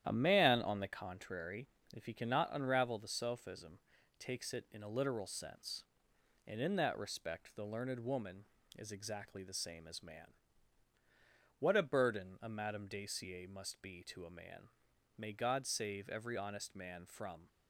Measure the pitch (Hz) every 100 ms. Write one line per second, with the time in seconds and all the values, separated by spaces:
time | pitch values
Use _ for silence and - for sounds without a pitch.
0 | - 110 147 196 151 120 - 101 98 -
1 | 98 95 - 92 85 104 135 _ _ -
2 | - 110 117 135 170 147 131 131 123 110
3 | 107 - 120 120 - 87 85 85 _ -
4 | _ _ - 127 - 123 - 107 104 117
5 | 139 117 92 - 76 - - - - _
6 | _ _ _ _ - 107 151 196 139 -
7 | 101 - 82 82 - - 104 110 127 127
8 | 117 135 98 95 104 _ _ - 104 101
9 | 101 104 101 101 92 92 - 82 82 -
10 | 85 80 82 _ _ _ _ _ _ _
11 | _ _ - - _ _ 156 208 151 139
12 | 123 104 92 92 113 107 107 104 101 101
13 | 101 - 95 90 92 98 95 - 98 87
14 | - - 85 87 90 87 98 _ _ _
15 | _ - 107 104 120 135 - - 107 101
16 | 98 110 113 113 101 101 - 92 90 87
17 | 87 - 104 85 85 _